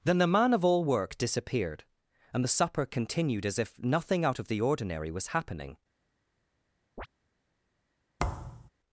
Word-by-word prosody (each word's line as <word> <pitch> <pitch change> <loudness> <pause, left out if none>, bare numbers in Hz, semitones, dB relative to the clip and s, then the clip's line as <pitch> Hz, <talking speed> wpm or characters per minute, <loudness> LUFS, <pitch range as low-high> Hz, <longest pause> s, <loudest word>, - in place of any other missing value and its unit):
Then 175 +1 +4
the 180 0 +5
man 220 +8 +5
of 185 -6 +3
all 175 -1 +5
work 125 - 0
disappeared, 75 - -2 0.5
and 125 - +1
the 125 - +2
supper 170 -4 +1
continued 120 -2 -2
as 100 +2 -1
if 115 -1 -4
nothing 165 +7 +1
out 130 -3 +1
of - - -7
the 110 -2 -2
ordinary 95 - -1
was 95 +3 -5
happening. 80 - -5
130 Hz, 135 wpm, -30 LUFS, 100-170 Hz, 0.5 s, the